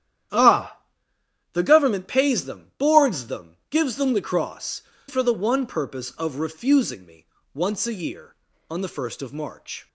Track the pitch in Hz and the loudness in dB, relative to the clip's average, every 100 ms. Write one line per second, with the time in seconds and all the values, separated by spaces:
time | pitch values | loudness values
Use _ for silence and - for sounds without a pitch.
0 | _ _ _ 208 254 151 - - _ _ | _ _ _ 6 6 6 -2 -18 _ _
1 | _ _ _ _ _ 170 180 302 285 196 | _ _ _ _ _ -2 6 6 6 -2
2 | 185 262 285 220 131 101 - _ 294 311 | -2 0 2 0 -4 -12 -16 _ 4 6
3 | 285 156 120 117 82 _ _ 302 285 247 | 4 0 -8 -10 -12 _ _ -2 -2 0
4 | 269 226 156 175 120 80 - - _ _ | 0 0 0 -2 -2 -8 -12 -12 _ _
5 | - 254 240 202 214 269 247 165 131 131 | -6 -2 0 0 0 0 -2 -4 -4 -8
6 | 120 - 165 135 156 - 247 285 190 104 | -10 -6 -6 -4 -6 -4 2 2 2 -8
7 | 87 80 _ _ _ 135 185 208 233 202 | -16 -20 _ _ _ -4 -4 -2 -6 -4
8 | 156 87 78 _ _ _ _ 170 190 - | -6 -8 -18 _ _ _ _ -6 -6 -6
9 | 123 - 127 147 147 76 - - - | -6 -6 -10 -8 -10 -12 -14 -16 -14